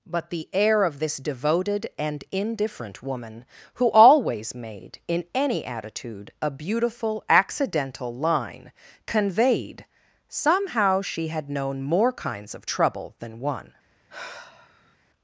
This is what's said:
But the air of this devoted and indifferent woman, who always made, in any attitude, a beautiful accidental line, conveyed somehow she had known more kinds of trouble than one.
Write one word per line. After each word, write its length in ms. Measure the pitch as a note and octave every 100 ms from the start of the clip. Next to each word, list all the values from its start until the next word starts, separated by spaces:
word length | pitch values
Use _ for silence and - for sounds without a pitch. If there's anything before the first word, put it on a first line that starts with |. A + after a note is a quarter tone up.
But 260 | - E3+ E3
the 180 | E3+ -
air 320 | F#3+ G#3+ G#3+
of 160 | F#3 C#3
this 180 | D3+ -
devoted 720 | C#3 B2+ D3 E3+ F#3 G3+ - -
and 260 | D3+ D3 -
indifferent 720 | F#3+ G#3+ G#3+ G#3 - A2 -
woman, 420 | C3+ B2+ A2+ A2 - - -
who 160 | - B3
always 640 | A3 A#3 D4 E3 A2+ A2
made, 440 | B2 A#2 G2+ A2 - -
in 180 | E3+ E3+
any 300 | B3+ C#4+ F#3
attitude, 680 | - A#2+ A2 - A#2+ G2+ G#2 _
a 80 | D3
beautiful 760 | C#3 D3+ A3+ A#3 - A3 G#3+ -
accidental 840 | E3+ G3 - B3+ D#3+ C3+ - B2
line, 580 | A#2+ D#3+ D3+ A2 F#2 F#2+ _ - -
conveyed 800 | - A3 G3+ F3+ B3+ F#3 G2+ - - _ _ _ _
somehow 760 | - C#4+ F#4 G4 A#3 G3 F#3+
she 260 | G3 - D#3+
had 220 | D#3+ C#3+
known 340 | C#3+ C3+ C3+
more 300 | C3+ F3 A#3+
kinds 420 | B3 C#3+ G#2 G#2
of 120 | G2+
trouble 500 | - - D#3 G2+ F2 _
than 200 | A#2 A2+
one. 340 | C#3 A#2+ - _ _ _ _ - - - - - - _ _ _ _ _